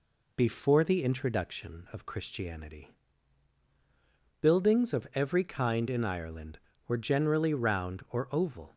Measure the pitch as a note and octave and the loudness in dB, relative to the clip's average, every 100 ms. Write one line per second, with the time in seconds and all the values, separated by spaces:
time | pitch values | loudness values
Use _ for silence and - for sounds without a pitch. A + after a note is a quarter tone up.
0 | _ _ _ - A#2+ - - D3 D#3+ F#3 | _ _ _ 0 0 2 4 4 6 2
1 | C3 B2+ C3 G#2+ E2+ - E2+ E2 F2+ G2 | 2 0 0 -2 -4 -10 -12 -14 -14 -14
2 | - G#2 - - F2+ D#2+ D2+ D#2 - _ | -8 -8 -8 -8 -8 -8 -12 -16 -20 _
3 | _ _ _ _ _ _ _ _ _ _ | _ _ _ _ _ _ _ _ _ _
4 | _ _ _ _ D#3 F3+ G3 A3+ A#3 B2 | _ _ _ _ 4 6 4 4 2 -2
5 | - C3+ C#3 F3+ F#3 - A#2+ A2+ A#2 A#2+ | -2 -4 0 0 -2 -2 0 0 0 -2
6 | A2 F2+ E2 D#2+ D#2 D#2 _ _ - A#2+ | -2 -4 -6 -10 -12 -16 _ _ -4 -4
7 | A2+ C#3 D3+ D#3 D#3+ C#3+ A2+ G2 F2+ F#2+ | 0 2 4 2 2 2 2 2 -2 -6
8 | - A#2 C3+ D3+ F3+ A#2+ D2 | -6 -6 -2 -2 -2 -6 -14